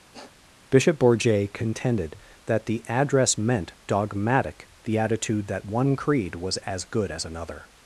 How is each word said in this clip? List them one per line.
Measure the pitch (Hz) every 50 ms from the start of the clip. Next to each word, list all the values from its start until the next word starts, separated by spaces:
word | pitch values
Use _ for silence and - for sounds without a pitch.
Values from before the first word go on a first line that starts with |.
| _ - - - - - - - - - - - - -
Bishop | - 135 - 180 165 -
Bourget | 131 120 120 107 - 117 107 101 101 101 -
contended | - 117 113 110 - - 127 120 104 82 78 - - - - - - -
that | - 113 107 -
the | - 110 117 - -
address | 113 127 147 135 143 135 127 - -
meant | - 104 117 131 107 82 - - - -
dogmatic | - 117 98 107 101 - 101 101 113 127 135 113 - - - - - - - -
the | - 110
attitude | 110 110 107 113 110 - - 110 104 101 101
that | 101 92 -
one | 101 104 117 131 139 139
creed | 131 - - 147 135 98 85 85
was | 85 90 92 92 -
as | - 104 95 92 -
good | - - 113 101 87
as | 82 82
another. | - 82 80 82 82 - 78 76 - - - - -